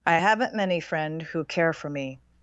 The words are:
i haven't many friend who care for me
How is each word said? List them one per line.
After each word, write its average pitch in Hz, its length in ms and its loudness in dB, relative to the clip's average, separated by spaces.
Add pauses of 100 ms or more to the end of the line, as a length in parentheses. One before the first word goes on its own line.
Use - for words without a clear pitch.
i 170 120 6
haven't 214 380 2
many 185 240 2
friend 156 420 -4
who 160 240 -6
care 165 280 2
for 151 160 -8
me 135 300 -8 (240)